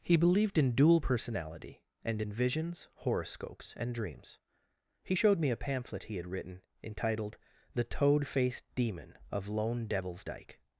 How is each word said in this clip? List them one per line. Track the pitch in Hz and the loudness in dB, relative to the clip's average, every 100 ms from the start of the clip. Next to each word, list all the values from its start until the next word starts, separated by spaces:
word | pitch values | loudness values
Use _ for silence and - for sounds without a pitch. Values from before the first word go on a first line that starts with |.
He | - 165 | 4 6
believed | 175 185 214 - | 6 4 4 4
in | 135 | 4
dual | 120 151 170 | 6 6 6
personality, | - 123 - 107 78 82 - 135 _ _ | 4 0 0 -4 -6 -10 -12 -16 _ _
and | 113 110 | -4 -2
in | 104 | -4
visions, | 104 123 143 165 175 - - | 0 0 0 -4 -8 -14 -6
horoscopes, | 131 101 82 - - - - - | -2 0 -2 -8 -10 -10 -16 -6
and | 120 | -4
dreams. | 120 98 - - - _ _ _ _ _ _ | -2 -4 -6 -16 -20 _ _ _ _ _ _
He | - | -4
showed | 180 214 185 | 2 4 4
me | 147 | 0
a | 117 | 0
pamphlet | - 135 - 95 | -2 -4 -4 -8
he | - 98 | -6 -6
had | 87 | -4
written, | 92 - 92 _ _ | -6 -6 -12 _ _
entitled | - 104 113 107 107 - _ _ _ | -10 -4 -2 -2 -4 -8 _ _ _
"The | 120 | -4
Toad | 117 - 143 147 143 | -2 4 4 4 2
faced | 139 127 - _ - | 0 0 -2 _ 0
Demon | 117 90 - - - | 0 -2 -12 -20 -6
of | 101 98 | -6 -2
Lone | 107 110 120 110 | -2 0 -2 -2
Devil's | 101 92 87 | -2 -2 -8
Dyke." | - - - - _ | -10 -10 -14 -20 _